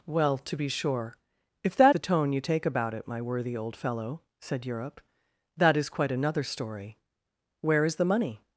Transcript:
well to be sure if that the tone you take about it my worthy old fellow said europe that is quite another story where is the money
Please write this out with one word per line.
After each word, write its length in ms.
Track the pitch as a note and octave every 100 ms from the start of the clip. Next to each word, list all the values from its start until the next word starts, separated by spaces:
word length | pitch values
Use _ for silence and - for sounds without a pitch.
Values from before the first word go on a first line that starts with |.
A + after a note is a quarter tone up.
| -
well 320 | D#3+ D3+ C3+
to 180 | - D3
be 100 | C#3+
sure 480 | - D3+ B2+ A2+ - _ _ _ _
if 120 | F#3
that 200 | - C4
the 100 | C#4+
tone 320 | - F3 C#3+
you 80 | C3+
take 260 | - D#3+
about 300 | D#3+ B2+ A2+
it 100 | A2
my 160 | - A#2
worthy 360 | A#2+ B2 A#2+ A#2+
old 180 | A2+
fellow 460 | - C3+ A#2 A2 D#3+ _ _
said 260 | - C3+
europe 360 | B2 A#2 C3 - _ _ _ _ _ -
that 180 | E3
is 140 | D3+ C#3+
quite 240 | - C#3+
another 320 | B2+ D3 D3+
story 540 | C3 - A2+ G#2+ G2+ - _ _ _ _ _ _
where 240 | D#3 D#3
is 140 | D#3 -
the 100 | F3+
money 380 | G#3 F3 G#2+ _